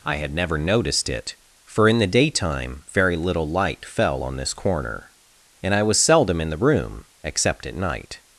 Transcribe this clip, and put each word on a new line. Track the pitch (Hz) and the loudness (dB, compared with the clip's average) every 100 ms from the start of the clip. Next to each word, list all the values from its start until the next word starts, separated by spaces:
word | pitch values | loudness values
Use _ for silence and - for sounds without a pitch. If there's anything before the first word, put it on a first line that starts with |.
I | 73 | -4
had | 73 73 | -4 -4
never | 78 87 78 | -2 -2 0
noticed | 78 113 76 - - | 2 0 0 -2 -2
it, | 60 - - _ _ | -6 -8 -16 _ _
for | - - 107 | -6 4 4
in | 117 | 4
the | 98 | 4
daytime | 117 156 - 87 67 62 69 - | 4 2 0 -2 -4 -6 -10 -4
very | 101 92 | 0 2
little | 85 87 82 76 | 0 -2 -2 -2
light | 87 95 - | 0 -2 -4
fell | - - 98 67 | -8 -2 0 0
on | 65 65 | -6 -6
this | 65 | -8
corner, | - 101 82 60 50 - _ _ _ _ _ | -4 -2 -2 -4 -10 -16 _ _ _ _ _
and | 95 | 0
I | 101 | 2
was | 107 104 | 2 2
seldom | - 160 101 82 | 6 6 4 0
in | 80 | -2
the | 78 | 0
room | 127 127 57 52 - _ | 2 2 0 -10 -16 _
except | 76 - 95 80 65 | -6 -2 -2 -2 -8
at | 67 | -6
night. | 92 58 50 - _ | -4 -6 -10 -18 _